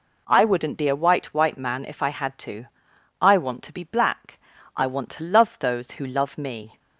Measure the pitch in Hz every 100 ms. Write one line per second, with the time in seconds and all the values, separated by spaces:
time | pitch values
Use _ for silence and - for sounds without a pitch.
0 | _ _ - 127 214 180 156 113 147 143
1 | 170 180 - 151 156 - 131 127 135 -
2 | 143 139 135 - - 104 120 _ _ _
3 | _ _ 180 202 131 120 - 160 170 233
4 | 185 - - _ _ _ - - 131 131
5 | - - 170 214 226 _ 127 123 120 -
6 | 135 131 139 - 139 117 107 _ _